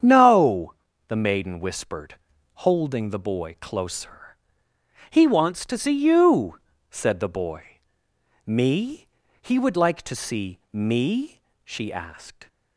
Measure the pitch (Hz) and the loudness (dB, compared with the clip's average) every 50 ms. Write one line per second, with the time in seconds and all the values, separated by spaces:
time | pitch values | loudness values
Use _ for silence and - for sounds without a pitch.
0 | - 247 262 262 254 247 233 196 160 123 101 90 82 - _ _ _ _ _ _ | 6 6 8 8 8 8 8 6 4 4 2 -2 -6 -10 _ _ _ _ _ _
1 | _ _ 110 110 107 104 101 98 92 95 90 85 87 92 87 - - - 92 78 | _ _ -4 -2 0 0 -2 -2 -4 -8 -10 -6 -8 -8 -8 -8 -10 -10 -12 -12
2 | 76 - - _ _ _ _ _ _ _ _ - - 185 180 170 156 143 127 117 | -12 -16 -20 _ _ _ _ _ _ _ _ -2 0 0 0 0 -2 -4 -4 -6
3 | 110 104 101 101 90 104 95 90 82 80 82 _ - - - 98 92 87 - - | -4 -6 -6 -6 -6 -6 -6 -6 -8 -10 -12 _ -14 -8 -6 -6 -6 -6 -10 -12
4 | - - - - - - _ _ _ _ _ _ _ _ _ _ _ _ _ _ | -14 -16 -20 -20 -20 -20 _ _ _ _ _ _ _ _ _ _ _ _ _ _
5 | - _ - 320 330 294 226 160 156 170 175 - - - 254 - - 285 285 277 | -20 _ 4 4 4 6 4 2 2 0 -4 -8 -10 -8 -8 -6 -4 -4 -2 0
6 | 285 320 330 339 359 359 277 156 107 85 - _ _ _ _ _ _ _ - - | 2 4 4 6 6 6 4 2 0 -4 -10 _ _ _ _ _ _ _ -14 -2
7 | - 120 101 87 104 95 90 95 90 82 78 78 - - _ _ _ _ _ _ | -2 -2 0 0 -4 -6 -4 -6 -8 -8 -8 -12 -16 -20 _ _ _ _ _ _
8 | _ _ _ _ _ _ _ _ _ - 110 117 123 131 139 185 226 262 302 - | _ _ _ _ _ _ _ _ _ -4 -2 0 0 0 0 -2 -4 -8 -10 -16
9 | _ _ _ _ _ _ _ _ _ - 247 262 247 262 175 180 170 170 165 - | _ _ _ _ _ _ _ _ _ -4 -2 0 0 -2 0 0 0 0 0 -4
10 | - - 131 - - - 127 107 98 92 90 _ _ _ - 107 104 110 117 120 | -10 -12 -10 -10 -8 -8 -6 -6 -6 -8 -10 _ _ _ -8 -4 -2 0 0 0
11 | 127 160 214 254 285 320 _ _ _ _ _ _ _ - - - 117 104 92 90 | 0 0 -2 -4 -6 -8 _ _ _ _ _ _ _ -16 -12 -10 -10 -10 -10 -12
12 | 85 85 78 - - - _ _ - _ _ _ _ _ _ | -12 -12 -18 -20 -20 -20 _ _ -20 _ _ _ _ _ _